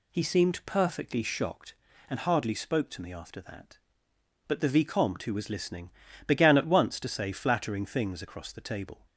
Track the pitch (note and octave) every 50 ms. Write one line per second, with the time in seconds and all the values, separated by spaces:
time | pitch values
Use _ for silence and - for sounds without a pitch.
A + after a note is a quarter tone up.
0 | _ _ _ F3 E3 - - F#3 F3 F3+ F3 - _ - - G3+ F#3 E3+ - -
1 | - _ - A#2+ A2 - - - A#2+ F2 - _ - - - _ _ _ _ -
2 | - _ B2+ A#2+ - F3 F3 D3+ A#2 A2 G#2 - - _ D#3+ D#3+ C3+ _ - -
3 | F2+ F2 F2+ E2+ E2+ - - G2+ - - D#2+ - - _ - _ _ _ _ _
4 | _ _ _ _ _ _ _ _ _ - - - D#3 C#3 C3 D#3 D#3+ - - G#3
5 | D#3+ G2+ F2+ - - - G2+ G#2 G#2 - G#2+ F#2+ - - F#2+ F2 F2 F2 _ _
6 | - - - - - - D3 - E3+ D#3 C#3+ C#3+ C3+ D#3+ F3 F#3 B2 F#2+ - -
7 | - B2+ - - G#2 G2 F#2 - - C3 A#2+ A2 - - G#2 G2 G2+ - - C3+
8 | A2 F#2+ F#2 E2 G2 - - G2 - - - - - - A2+ G2+ G2 E2+ - -
9 | _ _ _